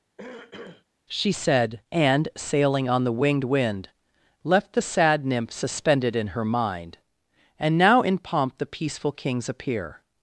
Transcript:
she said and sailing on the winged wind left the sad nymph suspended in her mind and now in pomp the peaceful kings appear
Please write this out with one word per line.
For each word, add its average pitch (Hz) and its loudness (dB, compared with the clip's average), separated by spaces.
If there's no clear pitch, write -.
she - -2
said 120 0
and 151 2
sailing 139 0
on 127 2
the 120 0
winged 139 0
wind 120 -2
left 180 2
the 240 0
sad 156 2
nymph 123 -2
suspended 127 0
in 107 -2
her 110 -4
mind 98 -2
and 156 2
now 214 6
in 190 2
pomp 135 -2
the 139 -4
peaceful - -6
kings 123 -4
appear 98 -6